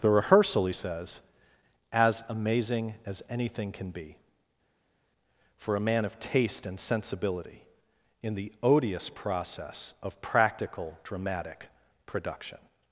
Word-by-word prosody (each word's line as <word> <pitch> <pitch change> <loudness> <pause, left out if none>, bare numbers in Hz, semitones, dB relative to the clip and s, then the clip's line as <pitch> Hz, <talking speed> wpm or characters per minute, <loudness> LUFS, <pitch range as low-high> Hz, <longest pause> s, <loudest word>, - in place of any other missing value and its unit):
The 110 - +6
rehearsal, 190 - +7
he 90 - -1
says" 90 -2 -6 0.7
as 115 0 +5
amazing 115 0 0
as 100 -2 -8
anything 120 -4 -3
can 95 -2 -9
be, 80 -3 -12 1.4
for 105 -2 -1
a - - -1
man 110 0 +2
of 115 +3 -6
taste 115 -3 +1
and 95 0 -8
sensibility, 100 -5 -2 0.6
in 110 -1 -3
the 100 +2 -7
odious 120 - +4
process - - -5
of - - -8
practical 80 +1 +1
dramatic 95 -3 -6 0.4
production. - - -7
105 Hz, 115 wpm, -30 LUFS, 95-115 Hz, 1.4 s, rehearsal